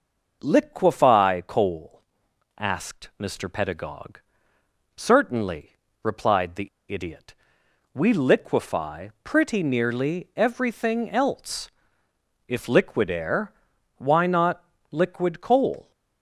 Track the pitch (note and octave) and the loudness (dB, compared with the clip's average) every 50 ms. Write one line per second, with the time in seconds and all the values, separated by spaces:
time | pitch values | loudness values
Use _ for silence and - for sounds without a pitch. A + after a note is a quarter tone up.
0 | _ _ _ _ _ _ _ _ - C#3 F#3 D4+ D4 - _ - F#3+ F3 - - | _ _ _ _ _ _ _ _ -2 2 2 2 2 0 _ 2 2 2 4 6
1 | D3 C3 A#2 G#2 G2 F#2+ F#2 F2 - - - B2 G#2 F#2 E2+ D#2 D#2 - - _ | 6 6 8 8 6 4 2 -2 -6 -4 0 0 2 2 0 -6 -12 -20 -20 _
2 | _ _ _ _ _ _ _ _ _ _ _ - G#2+ G2+ F#2 - - - - _ | _ _ _ _ _ _ _ _ _ _ _ -6 -4 -2 -2 -4 -6 -14 -16 _
3 | - - _ _ G#2 F#2+ - - - F2+ - - G2+ F#2+ E2+ D#2+ E2+ D2+ D2 - | -20 -20 _ _ -10 -10 -8 -8 -10 -8 -4 -4 -4 -4 -4 -8 -10 -12 -12 -14
4 | - - - - _ _ _ _ _ _ _ _ _ _ _ _ _ _ _ - | -16 -18 -20 -20 _ _ _ _ _ _ _ _ _ _ _ _ _ _ _ -10
5 | - - A3+ - - - B2 A#2 G#2 F#2 E2+ D2+ - _ _ _ _ _ _ _ | 2 4 4 4 4 0 -2 -2 -2 -2 -6 -8 -10 _ _ _ _ _ _ _
6 | - A2+ G#2 - - A#2 G#2 F#2 F2+ F2 E2+ G2 G2+ - _ _ _ _ G2+ F2+ | -6 -6 -6 0 0 2 2 2 0 -4 -6 -10 -10 -10 _ _ _ _ -8 -8
7 | F#2 E2+ D2+ - _ - _ _ _ _ _ _ _ _ _ _ _ _ _ B2+ | -8 -10 -10 -14 _ -20 _ _ _ _ _ _ _ _ _ _ _ _ _ 0
8 | D#3+ A#3 A#3 E3 C3 C3 F#3 - - - - A#2 - - - F2 D#2 D2+ D2+ D#2+ | 0 2 2 2 4 4 2 2 2 -2 -2 -2 -2 -2 -6 -6 -6 -6 -10 -14
9 | F2+ G#2+ _ _ _ - - D#4 D#4 - - G3+ E3 C#3+ B2+ A#2+ A#2 A#2+ A#2 B2 | -16 -16 _ _ _ 0 0 0 0 2 -2 -2 0 0 0 0 0 -2 -2 -2
10 | C3 D3 E3+ F3+ - _ _ - G#3+ B3 A#3 - B3+ A#3+ A3 - - A3+ A3+ A#3 | -2 -4 -4 -6 -10 _ _ 0 0 0 0 -4 -6 -6 -4 -4 -4 -4 -2 -4
11 | A#3 - - A#3+ C#4+ B3+ - _ _ - - - - - _ _ _ _ _ _ | -6 -2 -2 0 0 0 -2 _ _ -12 -10 -10 -12 -14 _ _ _ _ _ _
12 | _ _ _ _ _ _ _ _ _ - B2 A#2 - - B2 E3+ G3+ - - B2+ | _ _ _ _ _ _ _ _ _ -6 -6 -6 -2 2 2 2 2 2 -2 -2
13 | G#2+ F2 F2 E2+ D#2+ E2 A#2+ F#3+ A3 - _ _ _ _ _ _ _ _ _ _ | -2 -2 -2 -6 -4 -2 -4 -4 -4 -6 _ _ _ _ _ _ _ _ _ _
14 | - C3+ D3+ E3 F3 F3+ F3+ E3+ E3+ F3 E3 - _ _ _ _ _ _ - D3+ | 0 2 2 2 2 2 2 2 0 0 -2 -4 _ _ _ _ _ _ -2 -2
15 | F#3 F3+ - - F3+ F3 D#3+ - - - A#3 C4+ B3+ - C#2+ - - _ _ _ | -2 -2 0 -2 -2 -2 -2 -4 0 2 2 2 2 0 -4 -6 -12 _ _ _
16 | _ _ _ _ | _ _ _ _